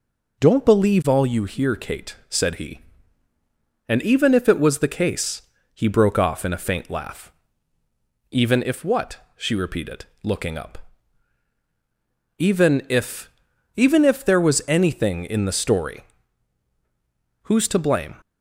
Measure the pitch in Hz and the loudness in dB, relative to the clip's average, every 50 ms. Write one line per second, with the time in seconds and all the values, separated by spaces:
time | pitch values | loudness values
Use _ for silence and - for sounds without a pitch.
0 | _ _ _ _ _ _ _ _ - 156 233 277 - 240 214 202 190 208 202 185 | _ _ _ _ _ _ _ _ 4 4 4 6 4 4 4 6 4 2 2 2
1 | 156 143 131 135 135 127 120 113 101 95 - - 135 135 113 - - - 78 67 | 2 2 2 2 2 2 0 -2 -4 -4 -4 -4 -2 -2 -2 -4 -6 -8 -8 -8
2 | - - - - _ _ - - 98 87 82 - 80 - - - - - _ _ | -8 -18 -20 -20 _ _ -4 -2 -2 -2 -4 -6 -12 -14 -14 -18 -20 -20 _ _
3 | _ _ _ _ _ _ _ _ _ _ _ _ _ _ _ _ _ - 117 123 | _ _ _ _ _ _ _ _ _ _ _ _ _ _ _ _ _ -4 -4 -2
4 | 143 202 254 269 294 277 262 247 247 - 196 - 147 151 139 - - 147 - - | 2 2 2 4 4 4 4 4 4 4 2 4 2 0 2 0 -4 -4 -2 -2
5 | 175 160 92 - - - - - _ _ _ _ _ _ _ - 117 110 101 113 | -4 -2 -2 -4 -8 -8 -8 -12 _ _ _ _ _ _ _ -4 -4 0 2 4
6 | 110 101 - - 95 85 78 - - 92 87 - - - 92 87 - - 87 80 | 2 4 2 2 0 0 -2 -4 -6 -6 -6 -6 -4 -6 -6 -6 -6 -8 -10 -10
7 | - - - - - - _ _ _ _ _ _ _ _ _ _ _ _ _ _ | -8 -10 -16 -18 -20 -20 _ _ _ _ _ _ _ _ _ _ _ _ _ _
8 | _ _ _ _ _ _ - 127 120 113 127 123 - - 127 - - 170 240 240 | _ _ _ _ _ _ -2 -2 2 2 2 0 0 -4 -6 -6 -4 -4 -2 -2
9 | - - - - _ _ _ _ - - 120 95 92 87 - 85 78 69 - - | -4 -8 -14 -20 _ _ _ _ -6 -4 -4 -4 -4 -6 -6 -10 -10 -10 -14 -16
10 | - _ _ _ - 104 101 - - 85 80 76 - - - - - - _ _ | -20 _ _ _ -6 -6 -6 -4 -6 -8 -8 -8 -12 -14 -16 -18 -18 -18 _ _
11 | _ _ _ _ _ _ _ _ _ _ _ _ _ _ _ _ _ _ _ _ | _ _ _ _ _ _ _ _ _ _ _ _ _ _ _ _ _ _ _ _
12 | _ _ _ _ _ _ _ _ 156 196 202 175 180 160 143 135 - - 123 123 | _ _ _ _ _ _ _ _ -2 0 2 4 4 4 4 0 0 0 -2 -2
13 | 117 - - - - _ _ _ _ _ _ _ _ _ _ - 240 269 311 320 | -2 -2 -14 -16 -18 _ _ _ _ _ _ _ _ _ _ 2 2 4 4 4
14 | 294 277 254 - - - 190 180 170 156 139 - - - 151 175 185 165 - - | 4 4 2 0 0 2 2 4 2 2 0 0 -2 0 0 2 2 0 0 0
15 | 117 104 87 85 87 85 107 107 101 95 - - - - 110 90 78 69 - - | -2 -2 -2 -4 -8 -4 -4 -2 -2 -2 -2 -4 0 0 0 0 0 -6 -12 -16
16 | - _ _ _ _ _ _ _ _ _ _ _ _ _ _ _ _ _ _ _ | -20 _ _ _ _ _ _ _ _ _ _ _ _ _ _ _ _ _ _ _
17 | _ _ _ _ _ _ _ _ _ - 208 226 214 - - 190 156 151 131 90 | _ _ _ _ _ _ _ _ _ 0 0 0 0 0 -2 -2 0 0 -2 -2
18 | 76 73 - - _ _ _ _ | -4 -8 -14 -20 _ _ _ _